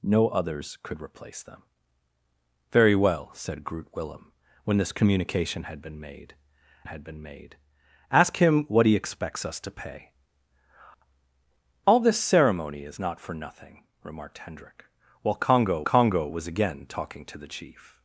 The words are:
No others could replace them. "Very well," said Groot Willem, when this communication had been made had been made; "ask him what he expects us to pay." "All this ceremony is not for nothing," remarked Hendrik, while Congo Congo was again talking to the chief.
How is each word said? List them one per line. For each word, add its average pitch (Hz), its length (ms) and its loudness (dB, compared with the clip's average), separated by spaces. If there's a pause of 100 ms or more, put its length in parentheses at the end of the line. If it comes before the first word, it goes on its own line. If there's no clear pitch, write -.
No 110 260 4
others 82 520 -6
could 76 200 -10
replace - 420 -16
them. - 180 -20 (1080)
"Very 110 240 6
well," 90 400 2
said 76 280 -10
Groot 82 300 -10
Willem, 76 380 -10 (320)
when 101 140 0
this 98 140 0
communication 92 720 0
had 76 180 -12
been 78 180 -14
made 71 340 -16 (520)
had 78 180 -14
been 78 180 -14
made; 73 340 -18 (540)
"ask 151 280 4
him 151 260 4
what 117 220 4
he 107 100 6
expects - 480 -6
us - 160 -8
to - 100 -12
pay." - 420 -16 (1700)
"All 233 140 6
this 226 200 2
ceremony 87 640 2
is 73 160 -14
not 87 220 -4
for - 140 -10
nothing," 78 500 -14 (180)
remarked 78 360 -14
Hendrik, - 480 -18 (340)
while - 160 0
Congo 98 460 2
Congo 92 480 2
was 80 180 -8
again 85 400 -4
talking 73 400 -10
to - 120 -16
the 71 100 -16
chief. - 460 -18 (100)